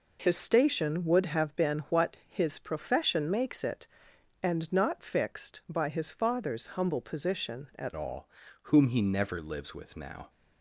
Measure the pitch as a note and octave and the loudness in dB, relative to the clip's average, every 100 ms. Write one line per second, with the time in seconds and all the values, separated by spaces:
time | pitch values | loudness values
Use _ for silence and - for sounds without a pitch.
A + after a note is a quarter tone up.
0 | _ _ F3+ E3+ - A#3 C#4 - D3+ E3 | _ _ 0 0 4 4 4 2 0 0
1 | E3 F3 F#3+ D#3 D#3 - D3+ D3+ - E3 | 4 4 4 0 0 2 0 0 0 2
2 | E3 - _ - D#3+ - - D#3 - C4+ | 2 -2 _ -2 -2 -2 -6 -8 0 0
3 | - D#3+ D3+ G#3 B3+ - B2 - - _ | 2 0 0 0 -2 -4 -6 -6 -14 _
4 | - _ _ _ F3+ E3+ E3 F#3 G#3+ F4 | -20 _ _ _ -2 0 0 2 2 -2
5 | - D#3+ G#2+ - - - - E3 D3+ D3+ | -2 -2 -2 -6 -14 -14 -6 -2 -2 -2
6 | D3+ - A3+ B3 E3+ A2+ - - F#3 C#3+ | -6 -2 -2 0 -4 -6 -6 -2 0 0
7 | - D3+ F3 G3 - A#2+ C#3 - C3+ D#2 | -4 -4 -4 -4 -6 -8 -12 -8 -8 -6
8 | D2 B2+ - - - - - D3+ C3 A#2+ | -6 -8 -12 -20 -20 -20 4 6 6 2
9 | G2+ G2 G2+ F2+ D#2 D2 C#2+ D2 - - | 2 2 0 -4 -6 -6 -6 -12 -14 -12
10 | C#2 - - _ _ _ | -12 -12 -16 _ _ _